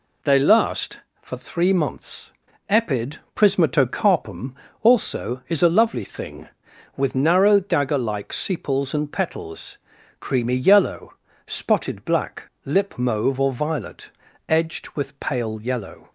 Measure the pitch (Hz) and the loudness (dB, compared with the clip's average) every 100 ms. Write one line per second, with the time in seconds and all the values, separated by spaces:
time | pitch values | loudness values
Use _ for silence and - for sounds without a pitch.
0 | _ _ - 139 143 220 101 92 - - | _ _ 2 2 4 4 2 -4 -8 -12
1 | _ _ - 123 - - 185 185 139 73 | _ _ -10 -10 -8 0 2 2 0 -4
2 | - - - _ _ _ - 214 226 127 | -16 -16 -18 _ _ _ 0 0 2 -2
3 | 127 - _ - 208 - 156 - 127 - | -2 -8 _ 2 2 4 2 2 0 2
4 | 208 185 - 90 131 - - _ 226 247 | 2 2 -2 -8 -8 -10 -20 _ 4 4
5 | - 98 95 127 _ 160 170 180 226 127 | 0 -6 -4 -6 _ 2 4 4 2 -2
6 | 98 - 87 73 67 _ _ - - - | -6 -8 -8 -8 -16 _ _ -20 -16 -2
7 | 135 131 147 180 202 202 196 156 139 143 | -2 2 2 4 4 2 2 0 2 0
8 | 113 104 101 - - 180 - 135 139 147 | 0 -4 -6 -10 -4 -4 0 -2 0 -4
9 | 151 - 190 107 82 82 - - _ _ | -4 -4 -4 -4 -10 -10 -14 -20 _ _
10 | _ _ - 131 117 127 147 202 127 90 | _ _ -4 -2 0 0 6 4 4 -6
11 | 87 - _ _ - - - 214 - 104 | -14 -20 _ _ -12 -12 0 0 0 -8
12 | - 160 95 - - _ 135 165 196 - | -2 -2 -2 -12 -20 _ -2 0 0 -2
13 | 123 107 120 131 139 123 151 147 87 - | 0 2 0 0 -2 0 -2 -2 -6 -12
14 | - _ _ _ - 160 160 - - - | -20 _ _ _ 0 0 0 -8 -10 -6
15 | 135 _ - 131 113 110 113 123 90 85 | -6 _ -4 -2 -2 -4 -4 -4 -6 -14
16 | - | -18